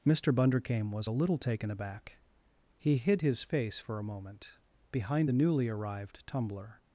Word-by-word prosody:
Mister 150 +1 +5
Bundercombe 125 -4 +2
was 105 +1 -4
a 110 - -2
little 165 +8 +2
taken 115 -5 -2
aback. 100 0 -9 0.6
He 150 -1 +3
hid 185 +10 +3
his 135 -6 +2
face 120 -10 -1
for 110 -4 -7
a 105 - -6
moment 100 -1 -10 0.4
behind 145 +6 +1
the 130 - +2
newly 135 -2 +4
arrived 100 -2 -7
tumbler. 110 -5 -6
115 Hz, 165 wpm, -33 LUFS, 105-140 Hz, 0.6 s, Mister